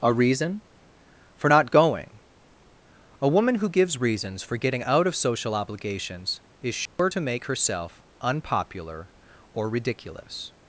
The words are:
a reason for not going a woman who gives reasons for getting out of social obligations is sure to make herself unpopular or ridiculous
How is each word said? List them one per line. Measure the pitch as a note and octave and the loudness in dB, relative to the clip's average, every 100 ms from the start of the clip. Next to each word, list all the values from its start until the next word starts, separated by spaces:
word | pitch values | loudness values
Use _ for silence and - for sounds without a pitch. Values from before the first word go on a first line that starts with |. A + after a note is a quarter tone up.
a | A#2+ | 4
reason | A#2 B2 C3 D#3+ G#3 - - - _ - - - | 4 4 4 0 -4 -10 -20 -20 _ -20 -20 -20
for | - | -2
not | D3 D3 D3+ | 4 4 6
going | D3+ D#3+ G2 - - _ _ _ - - _ _ - - - | 6 6 0 -8 -20 _ _ _ -20 -20 _ _ -20 -20 -2
a | C#3 | 2
woman | E3+ A#3+ | 4 2
who | A#3+ G#3 | 0 2
gives | F#3 F#3 A#2+ | 2 2 2
reasons | A#2+ G#2+ G2 F#2+ | 0 0 -4 -10
for | - | -8
getting | A#2 C3 B2+ | -2 -2 -2
out | B2 C#3+ F3+ | 2 2 2
of | |
social | E3 B2+ A#2 A#2 | 0 -2 -2 -2
obligations | G#2+ G#2 G#2 G#2+ G2 - F2+ F#2 - - - | -4 -4 -8 -6 -6 -8 -8 -8 -8 -10 -8
is | B2+ | -6
sure | - - - F#3 | -6 -8 -2 0
to | F#3 | 0
make | C#3+ A#2+ | -2 -4
herself | - B2+ - F#2 E2+ - - _ | -4 -2 -2 -2 -6 -12 -20 _
unpopular | B2 D3 - A2 F2 F#2+ E2 D#2+ F#2+ - - - - | -2 -2 -2 -2 -2 -8 -10 -12 -14 -20 -20 -20 -10
or | A#2 A2 | -6 -2
ridiculous | A#2+ A2+ - - D#2+ - - - - | -2 -2 -6 -10 -16 -16 -16 -16 -18